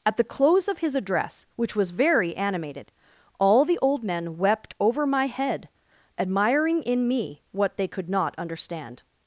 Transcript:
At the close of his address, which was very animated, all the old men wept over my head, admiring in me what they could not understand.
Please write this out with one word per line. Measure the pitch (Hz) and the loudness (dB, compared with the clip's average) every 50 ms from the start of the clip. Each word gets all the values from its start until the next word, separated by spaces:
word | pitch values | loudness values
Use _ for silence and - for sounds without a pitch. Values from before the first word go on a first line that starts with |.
| _ | _
At | 220 214 | 0 0
the | - 214 | 0 -2
close | - - - 269 311 349 392 370 | -2 0 2 4 4 4 4 2
of | 415 370 - | 0 -2 -2
his | - 302 254 | -4 -2 -2
address, | 277 196 190 185 156 - - - - - _ _ | -4 -2 0 -2 -2 -2 -2 -6 -8 -8 _ _
which | - 233 226 - | -4 -4 -2 0
was | 214 196 170 | -2 -2 -2
very | 175 185 277 330 330 240 185 170 165 | 0 0 2 4 4 2 0 0 -4
animated, | - 196 202 196 170 160 147 147 143 110 _ _ _ _ _ _ _ _ _ _ | -4 -4 -2 -2 -4 -6 -8 -10 -14 -16 _ _ _ _ _ _ _ _ _ _
all | - 196 196 208 247 294 | 2 4 6 6 6 6
the | 285 349 - | 4 2 2
old | - 269 285 262 226 | 2 0 0 0 -2
men | 202 175 170 170 170 160 | -4 -4 -2 -4 -6 -2
wept | 165 185 196 220 220 - _ - _ | 0 2 2 2 0 -2 _ -4 _
over | 202 220 226 285 294 | 2 2 2 2 0
my | 277 277 269 269 | 0 0 0 0
head, | 269 220 - 269 277 196 151 165 - _ _ _ _ _ _ _ _ _ | -2 -2 -4 -2 -2 -2 -4 -8 -14 _ _ _ _ _ _ _ _ _
admiring | - 196 185 190 196 202 226 269 294 311 320 330 330 | -4 -2 0 0 2 2 2 2 2 2 2 0 0
in | - - 247 247 247 | 0 0 0 0 0
me | 240 254 262 185 143 147 _ _ _ | 0 0 0 -2 -4 -8 _ _ _
what | - 196 202 190 _ | -2 -2 -2 -2 _
they | - 196 | -4 -4
could | 180 - 196 175 165 | -4 -4 -8 -6 -2
not | 190 196 170 147 - | -2 0 0 -2 -4
understand. | - 175 160 160 160 - - 175 160 139 113 123 - _ _ _ _ _ | -6 -8 -8 -8 -8 -8 -8 -8 -8 -8 -12 -14 -16 _ _ _ _ _